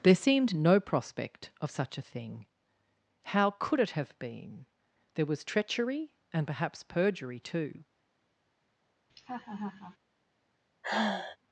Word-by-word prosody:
There 185 Hz, -1 st, +11 dB
seemed 265 Hz, 0 st, +5 dB
no 170 Hz, +5 st, +8 dB
prospect 200 Hz, -, -4 dB
of 150 Hz, -, -3 dB
such 140 Hz, -1 st, -5 dB
a -, -, -5 dB
thing. 115 Hz, -4 st, -11 dB, 0.8 s
How 200 Hz, 0 st, +5 dB
could 250 Hz, +7 st, +1 dB
it 220 Hz, -7 st, +4 dB
have 150 Hz, -5 st, -4 dB
been?" 120 Hz, -2 st, -11 dB, 0.5 s
"There 160 Hz, -, +2 dB
was 150 Hz, -1 st, -2 dB
treachery, 245 Hz, -, -1 dB, 0.2 s
and 160 Hz, -2 st, +1 dB
perhaps 155 Hz, +2 st, -4 dB
perjury, 170 Hz, -10 st, 0 dB
too. 155 Hz, 0 st, -5 dB
170 Hz, 105 wpm, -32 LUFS, 145-205 Hz, 0.8 s, There